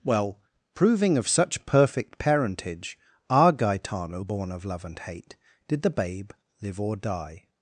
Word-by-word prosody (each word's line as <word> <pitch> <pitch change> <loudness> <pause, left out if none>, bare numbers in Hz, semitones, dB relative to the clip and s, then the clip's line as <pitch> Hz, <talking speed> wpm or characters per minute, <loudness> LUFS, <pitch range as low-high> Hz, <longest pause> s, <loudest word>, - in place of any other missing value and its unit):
Well, 105 -5 -1 0.3
proving 195 -1 +4
of 120 - -2
such 175 +2 +2
perfect 140 -1 +3
parentage, 100 - -1 0.3
Our 160 +7 +8
Gaetano, 100 - -3
born 95 -1 -6
of 90 +1 -11
love 90 -3 -8
and 80 -2 -12
hate, - - -13 0.3
Did 150 -1 -3
the - - +3
babe 100 - -6 0.3
live 100 -1 -8
or 105 +1 -3
die? 85 -5 -8
100 Hz, 150 wpm, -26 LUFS, 90-140 Hz, 0.3 s, Our